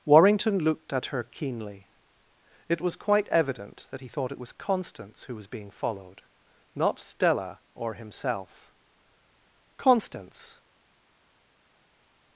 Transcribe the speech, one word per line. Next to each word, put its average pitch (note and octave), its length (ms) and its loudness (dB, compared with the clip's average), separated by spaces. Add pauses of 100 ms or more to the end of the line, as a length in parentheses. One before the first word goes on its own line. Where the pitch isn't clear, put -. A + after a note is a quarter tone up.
Warrington G3 560 8
looked D#3 340 -2
at C3 140 -4
her C3 140 -4
keenly. A2 640 -10 (800)
It E3+ 140 -2
was F3 140 -2
quite G#3 320 0
evident C3+ 640 0
that C3+ 100 -10
he C3+ 80 -12
thought C3 260 -4
it C3 60 -8
was A#2+ 140 -12
Constance - 720 -6
who B2+ 100 -10
was G#2+ 140 -10
being G#2 240 -10
followed, G2 500 -6 (540)
not D#3+ 240 0
Stella G#2+ 600 0 (140)
or A#2 200 -6
himself. G#2 760 -8 (1040)
Constance - 840 0 (1800)